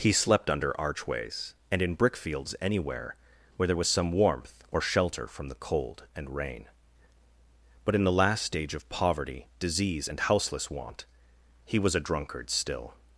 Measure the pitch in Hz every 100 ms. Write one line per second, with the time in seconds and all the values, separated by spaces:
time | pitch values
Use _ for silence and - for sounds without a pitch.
0 | 113 - - 107 - 73 69 - 76 73
1 | - 60 57 - - - _ 92 90 82
2 | 123 - 82 71 69 - 95 104 71 62
3 | 62 - - - - - 90 85 85 -
4 | 87 85 101 65 - - - 82 - 98
5 | 90 - 58 - 69 - - 80 62 -
6 | - - 69 69 71 58 52 _ _ _
7 | - _ _ _ - - - - - 101
8 | 95 90 95 110 - 90 76 76 - -
9 | 90 73 67 64 - _ 90 80 98 78
10 | - 73 - 104 - 69 - 71 60 -
11 | - _ - _ _ - - 113 98 87
12 | 73 80 73 64 60 - - 64 57 -
13 | -